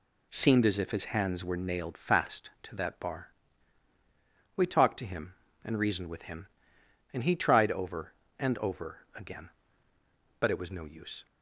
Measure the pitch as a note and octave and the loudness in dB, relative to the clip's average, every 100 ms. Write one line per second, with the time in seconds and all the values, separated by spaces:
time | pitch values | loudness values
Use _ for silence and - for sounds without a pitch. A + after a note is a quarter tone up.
0 | _ _ _ - D3 B2+ A2 G2 - G#2 | _ _ _ 2 6 8 6 2 -2 -4
1 | - A2 F#2+ F2+ F2+ F2+ F#2 F2+ E2 - | -2 -2 0 -2 -4 -4 -2 -4 -4 -10
2 | - G2 - - - _ - G2+ F2 - | 2 2 2 -12 -16 _ -14 -6 -6 -4
3 | F2 E2 - _ _ _ _ _ _ _ | -8 -8 -14 _ _ _ _ _ _ _
4 | _ _ _ _ _ - F3+ - B2+ - | _ _ _ _ _ -2 2 4 4 2
5 | G2+ E2+ F2 - _ _ - A2 G#2 F#2 | -8 -8 -10 -16 _ _ -6 0 0 0
6 | F2 E2 - E2 G2+ _ _ _ _ _ | -6 -10 -10 -12 -12 _ _ _ _ _
7 | _ C3+ B2+ F3 - A#2+ G#2 F2+ F2+ E2+ | _ -4 -2 0 6 6 6 0 -4 -6
8 | D#2+ _ _ - C3 A#2 G#2+ F2+ D#2+ - | -10 _ _ -4 -2 0 -2 -4 -10 -12
9 | _ - F#2 F#2 F2 _ _ _ _ _ | _ -16 -14 -14 -14 _ _ _ _ _
10 | _ _ _ _ A2+ F2+ F2 F#2 D#2 D#2+ | _ _ _ _ 0 0 -4 -10 -12 -14
11 | - - - _ | -14 -16 -18 _